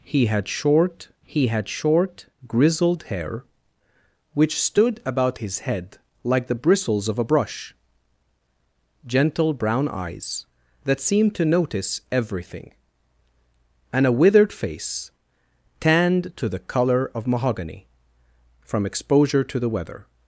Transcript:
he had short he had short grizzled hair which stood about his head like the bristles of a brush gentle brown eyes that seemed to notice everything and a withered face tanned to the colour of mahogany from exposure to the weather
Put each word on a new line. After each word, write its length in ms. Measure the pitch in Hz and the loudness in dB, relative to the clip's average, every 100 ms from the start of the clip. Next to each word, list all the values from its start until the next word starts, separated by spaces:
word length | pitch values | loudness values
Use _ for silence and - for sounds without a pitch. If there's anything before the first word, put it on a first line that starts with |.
he 220 | - 143 | -2 0
had 220 | 113 107 - | 2 0 -2
short 640 | - 147 151 180 - - _ _ | -2 2 4 2 -4 -20 _ _
he 200 | 151 123 | 0 0
had 220 | 110 107 | 0 -4
short 600 | - 156 160 190 - - _ 123 | -4 2 2 0 -6 -20 _ -4
grizzled 580 | 117 151 160 175 175 | 2 2 4 0 0
hair 400 | - 95 78 113 - _ _ _ _ _ _ _ _ | -6 -6 -6 -8 -12 _ _ _ _ _ _ _ _
which 280 | 143 156 - | 0 0 0
stood 400 | - - 240 220 | 0 2 2 0
about 340 | - 127 127 | -6 0 -2
his 260 | - 104 - | -2 -8 -6
head 380 | - 104 92 - _ _ | -4 -4 -6 -18 _ _
like 240 | 117 127 120 | -2 -2 0
the 80 | |
bristles 520 | 120 156 196 - 104 104 | -2 2 2 2 -2 -2
of 100 | 107 | -4
a 60 | |
brush 520 | 120 151 113 - - _ _ _ _ _ _ _ _ _ _ _ _ _ | 0 0 0 -8 -16 _ _ _ _ _ _ _ _ _ _ _ _ _
gentle 480 | 127 127 156 160 160 | -2 2 2 2 0
brown 340 | 135 107 120 143 | 0 0 0 -2
eyes 580 | 87 87 - - - - _ _ _ | -4 -8 -8 -8 -10 -12 _ _ _
that 140 | - 135 | -4 -2
seemed 340 | - 202 220 | 0 2 2
to 120 | 208 | 2
notice 560 | 160 170 165 101 - - _ | 0 2 0 -4 -6 -10 _
everything 640 | 127 110 92 85 - - _ _ _ _ _ _ _ _ _ _ _ _ | -2 -2 -8 -8 -16 -16 _ _ _ _ _ _ _ _ _ _ _ _
and 120 | 131 | 0
a 60 | 131 | 2
withered 400 | 120 180 208 208 | 6 6 6 4
face 600 | - 92 78 - - - _ _ _ _ _ _ _ | 0 -8 -6 -10 -10 -12 _ _ _ _ _ _ _
tanned 560 | 156 160 175 180 180 | 2 4 4 0 -2
to 140 | - 113 | -6 -6
the 100 | 90 | -6
colour 500 | - 127 127 127 135 | -4 0 2 0 -2
of 120 | 117 120 | -4 -2
mahogany 600 | 123 131 110 82 92 _ _ _ _ _ _ _ _ | -2 -2 -4 -8 -12 _ _ _ _ _ _ _ _
from 240 | - 110 | -6 -2
exposure 580 | 101 - - 143 143 139 | -2 -6 2 2 4 2
to 160 | 131 120 | 0 -4
the 100 | 117 | -2
weather 380 | 104 80 - - _ | -4 -6 -14 -20 _